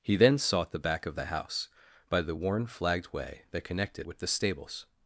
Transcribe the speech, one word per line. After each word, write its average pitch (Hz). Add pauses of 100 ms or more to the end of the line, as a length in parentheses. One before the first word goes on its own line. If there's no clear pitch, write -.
He 101
then 123
sought 90
the 90
back 80
of 78
the 76
house - (420)
by 87
the 82
worn 95
flagged 87
way 65 (100)
that 85
connected 92
with 85
the -
stables. - (180)